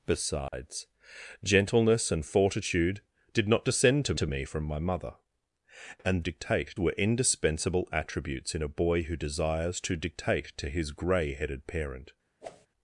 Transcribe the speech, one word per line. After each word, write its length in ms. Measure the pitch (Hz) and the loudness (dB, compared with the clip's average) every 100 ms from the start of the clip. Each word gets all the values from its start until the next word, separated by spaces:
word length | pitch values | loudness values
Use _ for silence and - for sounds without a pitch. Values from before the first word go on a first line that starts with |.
Besides, 800 | - 85 - 76 69 65 - - - _ - - - - | -2 -2 -2 -4 -4 -8 -10 -14 -14 _ -20 -18 -18 -8
gentleness 680 | 95 98 101 117 113 113 - | 4 4 6 4 6 4 2
and 140 | 82 | -2
fortitude 760 | 76 104 98 110 - 90 85 101 _ _ _ | 2 4 4 2 -2 2 2 0 _ _ _
did 140 | - 104 | 0 4
not 180 | 113 | 2
descend 400 | - - 123 143 | 2 4 4 4
to 100 | 135 78 | 0 -2
to 100 | 80 | -2
me 180 | 67 | -2
from 200 | 67 78 | -4 -6
my 140 | 76 76 | -4 -2
mother, 360 | 87 87 58 - _ _ _ _ _ - - - | -2 -2 -6 -14 _ _ _ _ _ -20 -18 -6
and 200 | 92 92 | 0 0
dictate 560 | 85 - - 107 71 - | -2 -6 -2 0 0 0
were 140 | 82 | 0
indispensable 960 | - 101 120 127 - 80 78 - 90 - | 2 0 2 2 2 0 2 0 -2 0
attributes 640 | 78 76 - 76 65 - | -4 -4 -6 -6 -6 -6
in 80 | 80 | -4
a 60 | 76 | -4
boy 340 | 71 85 85 | 0 2 2
who 140 | 78 78 | 0 -4
desires 640 | 73 76 80 80 85 90 | -4 -2 0 0 -2 -4
to 160 | - 87 | -4 -4
dictate 560 | 82 - - 90 - - | -4 -6 -2 -2 -2 -10
to 120 | 73 | -6
his 240 | 82 76 | -4 -4
gray 400 | 71 85 92 76 | -4 0 0 0
headed 340 | 67 76 67 - | -4 -6 -6 -6
parent. 460 | 80 71 65 67 _ _ _ - - _ _ | -6 -6 -8 -16 _ _ _ -20 -20 _ _